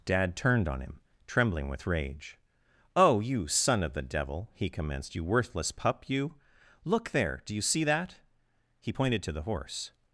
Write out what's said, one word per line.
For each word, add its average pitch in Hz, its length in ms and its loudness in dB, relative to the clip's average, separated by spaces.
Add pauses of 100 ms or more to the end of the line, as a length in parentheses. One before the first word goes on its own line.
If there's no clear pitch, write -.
Dad 92 300 2
turned 120 320 4
on 65 140 -2
him, 69 180 -10 (280)
trembling 85 420 2
with 69 160 -8
rage. 73 540 -4 (560)
"Oh, 147 240 6
YOU 113 280 -2
son 107 360 2
of 71 100 -2
the 69 80 -2
Devil!" 71 520 -4
he 98 160 -2
commenced. 71 440 -4
"YOU 85 100 -4
worthless 92 480 0
pup, - 380 -2
you! 139 260 -2 (480)
Look 226 280 0
there! 76 340 0
Do - 80 -6
you 107 80 -2
see 156 220 0
that?" 151 360 -2 (600)
(He - 120 -6
pointed 117 340 2
to 78 100 -6
the 76 100 -6
horse.) - 480 -8 (220)